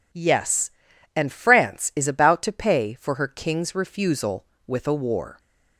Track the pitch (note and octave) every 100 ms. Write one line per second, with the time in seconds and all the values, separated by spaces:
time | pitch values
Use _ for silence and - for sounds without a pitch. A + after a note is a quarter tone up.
0 | _ F3 E3 B2+ - - - _ _ _
1 | _ - C#3+ - - A#3+ A#2 - - -
2 | C#3 C3+ D3+ E3+ - - A3 D3+ G#2+ A#2+
3 | - C#3 C#3 - E3 D#3+ E3+ F#3+ F#3 -
4 | G3 C#3+ G#2+ F#2+ _ _ - B2 - D3
5 | B2+ G#2 C#2 - _ _ _